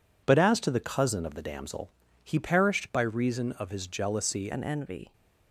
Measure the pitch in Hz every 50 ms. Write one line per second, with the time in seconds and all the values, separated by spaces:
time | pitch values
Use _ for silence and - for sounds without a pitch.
0 | _ _ _ _ _ - 135 147 175 208 233 - - 156 127 113 - - - -
1 | 139 131 104 90 82 80 - - 76 78 73 69 69 - - - - - _ _
2 | _ _ _ _ _ - - 151 - - 170 180 196 202 196 - - - - 127
3 | 120 113 104 120 123 127 117 127 120 120 123 - 107 95 104 95 92 92 90 -
4 | 101 101 107 104 - - - 104 98 - - 131 - - 151 147 139 - 92 67
5 | - - _ _ _ _ _ _ _ _